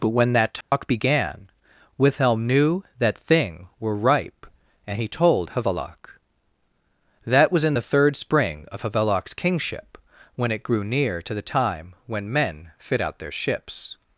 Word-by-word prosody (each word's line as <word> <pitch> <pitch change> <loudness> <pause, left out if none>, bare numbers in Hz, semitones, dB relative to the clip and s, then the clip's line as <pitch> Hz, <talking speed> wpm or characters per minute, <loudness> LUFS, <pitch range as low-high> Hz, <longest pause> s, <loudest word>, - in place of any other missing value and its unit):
But 110 - +2
when 120 +1 +3
that 110 -2 +3
talk 140 0 -3
began, 130 -4 0 0.5
Withelm 130 -4 +3
knew 150 +9 +3 0.2
that 115 -4 +2
thing 95 - +1
were 110 -1 -3
ripe, 130 +8 +1 0.4
and 105 -1 -6
he 115 -1 -3
told 160 - +2
Havelok. - - -4 1.2
That 130 +8 +6
was 170 -3 +3
in 155 -2 +2
the 120 - 0
third 140 +5 +3
spring 85 - 0
of - - -10
Havelok's 110 -4 -1
kingship, 180 -3 -3 0.4
when 120 -2 -1
it 110 - -3
grew 110 -4 -1
near 120 -6 -1
to 105 - -7
the 105 - -5
time 95 - -2
when 105 0 -6
men 85 - -1
fit - - -2
out - - -5
their - - -10
ships. - - -3
120 Hz, 155 wpm, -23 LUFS, 105-140 Hz, 1.2 s, That